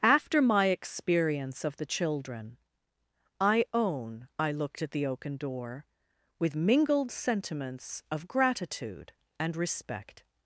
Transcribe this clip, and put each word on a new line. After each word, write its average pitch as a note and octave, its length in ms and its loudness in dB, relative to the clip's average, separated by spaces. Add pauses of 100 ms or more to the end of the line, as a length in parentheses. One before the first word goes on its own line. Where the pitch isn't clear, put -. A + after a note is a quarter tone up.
After C#4+ 380 4
my G#3 260 6
experience D#3+ 960 0
of C#3+ 140 -4
the D#3 80 -4
children, C3 720 -4 (840)
I G#3+ 320 4
own B2+ 580 -2 (100)
I D#3 120 2
looked D3 300 -4
at D#3 100 -2
the C#3+ 140 0
oaken C#3 320 -4
door B2+ 480 -6 (540)
with E3 160 0
mingled C4+ 560 4
sentiments D3 960 -4
of D#3 180 -4
gratitude E3+ 880 -2 (260)
and D#3+ 160 -2
respect. - 680 -6 (220)